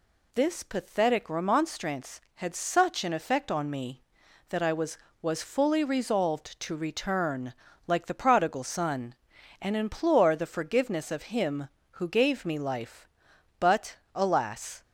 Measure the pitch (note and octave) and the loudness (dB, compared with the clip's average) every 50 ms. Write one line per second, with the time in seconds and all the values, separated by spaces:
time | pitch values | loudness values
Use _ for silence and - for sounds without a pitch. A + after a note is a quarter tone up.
0 | _ _ _ _ _ _ _ A#3 C4+ F4 F4 - - _ - F#3+ - - - - | _ _ _ _ _ _ _ 2 2 2 0 -6 -14 _ -8 -8 -8 -4 0 2
1 | G#3+ A#3+ A#3+ G#3 - - D#3+ E3 F3+ G3 A3 C#4+ D#4+ D#4+ - - - D#3+ C#3+ C3 | 4 4 4 2 0 -2 -4 -2 2 2 2 2 2 0 -4 -6 -6 -6 -6 -6
2 | B2 - - - _ _ _ - F#3+ F3 E3 - - - - F4+ F#4 F4 - - | -8 -14 -20 -20 _ _ _ -8 -8 -8 -6 -6 -8 0 2 2 2 2 0 -4
3 | - F3 E3 D#3 - - B3+ C#4+ - - F3+ D3+ D3 D3 C#3+ C3+ B2+ B2 C3+ - | -4 -4 -4 -4 -2 -2 -2 -2 0 -2 -2 -2 -2 -2 -4 -6 -6 -8 -10 -14
4 | _ _ _ _ _ _ _ _ _ _ - F3 E3+ D#3+ D#3+ D#3+ D#3+ D#3 - - | _ _ _ _ _ _ _ _ _ _ -2 0 0 0 0 0 -2 -4 -6 -14
5 | _ _ _ _ - D#3+ D#3+ - - - - - C#4 D4+ D#4 D#4 D4+ C4 C4+ C4 | _ _ _ _ -4 -2 -2 -2 -6 -6 0 2 2 4 4 2 0 0 0 -2
6 | A#3 - A3+ G3 F#3 E3 D#3 D#3 _ - - _ - - E3 D3+ D#3+ D#3 D3+ - | 0 2 2 2 2 2 0 -2 _ -18 -14 _ -8 -8 -6 -4 -4 -6 -6 -6
7 | - G3 F#3+ F#3 F3 D#3 C#3 C3 B2+ B2 B2 _ - - - _ _ - F3 E3+ | -4 -2 0 0 0 0 -2 -4 -6 -8 -10 _ -20 -20 -20 _ _ 0 0 0
8 | - - E3 - - C4 B3 A3 E3 - - C3+ B2+ - - F#3 E3+ D#3+ C#3+ C3 | 0 -6 -10 0 4 6 6 6 4 2 -2 -6 -8 -6 -4 -2 -2 -2 -2 -4
9 | A#2+ A#2+ B2+ _ _ _ _ - - - - _ - G3 G#3+ A3 G#3+ G#3+ - - | -6 -10 -14 _ _ _ _ -20 -20 -20 -16 _ -4 -4 -2 -2 -2 -4 -4 -2
10 | - E4+ D#4+ B3 F#3 D#3+ D#3+ D#3 E3+ - - F3 D#3 D#3 G#3+ B3 C4 - G3+ D#3+ | 0 4 6 8 8 6 6 2 -2 -6 -4 -6 -6 0 0 0 0 0 -4 -6
11 | - - E3 D3 - - G#3 A#3+ F#3+ D3 C#3+ C#3+ C#3+ - _ _ _ _ _ - | -4 -6 -8 -8 -8 -6 -2 0 0 0 0 -4 -6 -10 _ _ _ _ _ -8
12 | F3+ E3+ - A3 B3+ C#4+ C#4 - - E3+ D#3 D3 C#3+ C#3 C3 A#2+ A#2 - - - | -8 0 2 2 2 2 0 -2 -4 -4 -4 -4 -4 -4 -4 -6 -8 -12 -16 -20
13 | - _ _ _ _ _ _ _ _ _ _ _ F3+ F3 G3 A3 - - - _ | -20 _ _ _ _ _ _ _ _ _ _ _ 4 4 4 4 0 -10 -18 _
14 | _ _ _ F#3+ G3 F#3+ E3+ C#3+ A#2+ G#2+ A2+ - - - - - _ _ | _ _ _ 0 2 4 4 2 2 0 -8 -10 -12 -14 -14 -16 _ _